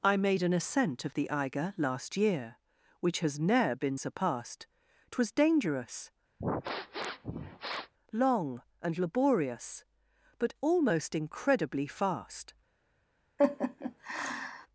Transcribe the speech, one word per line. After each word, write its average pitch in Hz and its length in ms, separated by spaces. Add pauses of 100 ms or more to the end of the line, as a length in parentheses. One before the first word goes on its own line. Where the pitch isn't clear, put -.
I 202 140
made 196 240
an 180 120
ascent 175 520
of 147 80
the 147 160
Eiger 143 480
Last 131 400
year, 165 400 (440)
which 170 180
has 147 200
ne'er 175 360
been 135 240
surpassed; 135 760 (440)
'Twas 240 200
dangerous, 233 800 (2000)
long, 214 520 (180)
and 165 160
laborious, 180 880 (560)
But 233 200
almost 285 540
incredibly 156 720
fast. - 680 (2250)